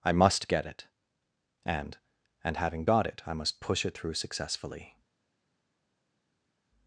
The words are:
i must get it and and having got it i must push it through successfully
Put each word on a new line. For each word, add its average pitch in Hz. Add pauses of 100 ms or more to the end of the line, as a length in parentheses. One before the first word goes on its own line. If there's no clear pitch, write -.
i 87
must 90
get 78
it - (760)
and 73 (460)
and 80
having 80
got 110
it -
i 82
must 78
push -
it 92
through 80
successfully - (1900)